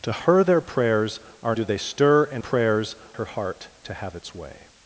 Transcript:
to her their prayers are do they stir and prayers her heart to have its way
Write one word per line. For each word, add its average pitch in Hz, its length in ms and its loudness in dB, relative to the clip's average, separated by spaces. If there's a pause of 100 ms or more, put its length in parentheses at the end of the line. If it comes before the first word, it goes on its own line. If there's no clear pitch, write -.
to - 80 -4
her 185 320 4
their 175 180 4
prayers 110 580 0 (240)
are 113 120 0
do 113 140 0
they 101 140 -2
stir 147 460 2
and 127 180 -8
prayers 110 580 0 (160)
her 110 140 -8
heart - 440 -8 (140)
to 104 100 -12
have 92 220 -10
its - 200 -16
way 78 320 -16 (180)